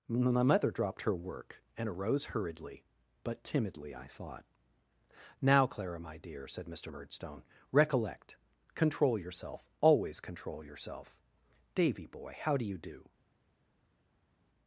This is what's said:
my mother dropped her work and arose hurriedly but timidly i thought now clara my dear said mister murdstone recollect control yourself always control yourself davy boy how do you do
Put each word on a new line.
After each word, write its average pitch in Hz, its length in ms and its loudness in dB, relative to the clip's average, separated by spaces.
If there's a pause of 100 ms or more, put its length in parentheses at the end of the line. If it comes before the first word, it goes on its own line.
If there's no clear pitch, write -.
my 123 360 4
mother 135 280 6
dropped 98 320 -2
her 101 120 2
work 85 480 -8 (140)
and 113 100 -2
arose 101 380 0
hurriedly 78 580 -6 (400)
but - 220 -6
timidly 80 500 -2
i 69 120 -12
thought 73 380 -10 (960)
now 135 260 6
clara 90 320 -6
my 80 180 -10
dear 76 300 -10
said 82 220 -8
mister 82 220 -6
murdstone 73 580 -6 (260)
recollect 127 680 2 (380)
control 143 420 4
yourself 82 520 -8 (120)
always 110 380 6
control 80 460 -8
yourself 71 580 -10 (520)
davy 127 320 2
boy 67 320 -12
how 147 180 2
do 123 80 0
you 98 120 -4
do 78 320 -12 (1600)